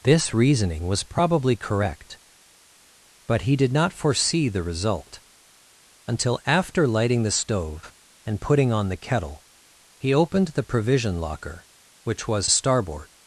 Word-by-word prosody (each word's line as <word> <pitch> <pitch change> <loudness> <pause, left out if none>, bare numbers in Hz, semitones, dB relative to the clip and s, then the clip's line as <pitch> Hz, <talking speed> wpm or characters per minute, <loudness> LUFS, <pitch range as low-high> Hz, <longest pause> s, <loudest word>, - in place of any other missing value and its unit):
This 150 0 +4
reasoning 110 - +2
was 95 0 -1
probably 165 - +1
correct; 100 -6 -5 1.1
but 115 -1 +1
he 140 +2 +1
did 135 -2 +2
not 165 +5 +2
foresee 155 +1 +1
the 100 -6 -3
result, 85 +1 -5 0.9
until 120 0 -1
after 175 +1 +2
lighting 120 +1 +1
the 105 - -1
stove 85 -8 -3 0.3
and 105 -2 -5
putting 140 -2 +2
on 105 -3 0
the 90 - -4
kettle, 75 -3 -5 0.5
he 135 +1 0
opened 175 +5 +2
the 145 -2 -3
provision 120 -6 0
locker, 80 -3 -10 0.4
which - - -5
was 105 -4 0
starboard. 100 - +2
115 Hz, 135 wpm, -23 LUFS, 95-140 Hz, 1.1 s, This